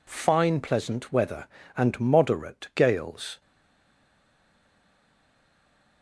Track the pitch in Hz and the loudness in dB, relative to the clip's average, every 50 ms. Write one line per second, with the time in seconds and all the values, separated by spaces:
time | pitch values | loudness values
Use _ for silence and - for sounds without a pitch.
0 | _ - - - - - 156 165 170 170 165 147 - - 131 113 - - 107 123 | _ -16 -14 -4 0 2 2 4 2 2 0 -2 -2 -2 -2 -2 -2 -4 -6 -6
1 | - - - 127 104 - - 76 - _ _ - - - - - 127 123 - - | -6 -2 0 0 0 0 -6 -12 -12 _ _ -20 -20 -10 -2 0 0 0 0 0
2 | 113 123 139 165 151 - 110 80 78 80 - _ - - _ - 147 127 107 85 | 0 4 4 4 4 4 0 -4 -4 -14 -16 _ -20 -10 _ 2 4 4 4 0
3 | 78 82 - - - - - _ _ _ _ _ _ _ _ _ _ _ _ _ | -4 -10 -12 -14 -14 -14 -14 _ _ _ _ _ _ _ _ _ _ _ _ _
4 | _ _ _ _ _ _ _ _ _ _ _ _ _ _ _ _ _ _ _ _ | _ _ _ _ _ _ _ _ _ _ _ _ _ _ _ _ _ _ _ _
5 | _ _ _ _ _ _ _ _ _ _ _ _ _ _ _ _ _ _ _ _ | _ _ _ _ _ _ _ _ _ _ _ _ _ _ _ _ _ _ _ _